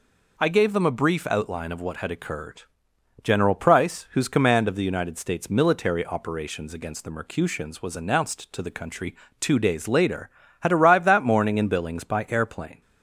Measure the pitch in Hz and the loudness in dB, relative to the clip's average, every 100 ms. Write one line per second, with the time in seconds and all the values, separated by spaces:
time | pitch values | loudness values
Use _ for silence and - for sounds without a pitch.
0 | _ _ _ _ 156 190 214 202 170 120 | _ _ _ _ 2 4 2 2 0 2
1 | 151 180 - 104 104 87 82 85 87 80 | 0 0 2 0 0 -6 -6 -6 -6 -6
2 | 85 85 - 76 76 - - _ _ _ | -6 -6 -8 -8 -10 -18 -20 _ _ _
3 | _ - - 104 101 95 - 151 170 - | _ -8 0 4 4 4 6 6 4 -6
4 | - 135 127 143 131 117 107 98 95 92 | -4 -4 0 2 4 4 2 -2 -4 -2
5 | 87 80 - 85 - 101 165 - 98 85 | -6 -8 -6 -6 -2 0 2 0 0 -2
6 | - 85 - 80 78 - 78 82 82 76 | -4 -8 -8 -10 -10 -12 -12 -12 -12 -12
7 | - 78 - - 175 - 78 78 92 87 | -12 -14 -8 -4 -4 -4 -10 -10 -10 -8
8 | 82 147 151 - - - 87 - 82 - | -2 -2 -2 -10 -12 -10 -10 -10 -12 -10
9 | 90 - - _ - 139 104 80 - 135 | -10 -12 -20 _ 0 2 2 -2 0 0
10 | 170 87 - _ _ _ 170 170 160 185 | 0 -4 -12 _ _ _ 0 4 6 6
11 | 175 196 127 110 107 107 104 92 85 82 | 6 2 4 2 4 2 2 0 -2 -8
12 | - 107 110 117 113 - 78 - _ _ | -4 -4 -2 -2 -2 -6 -12 -16 _ _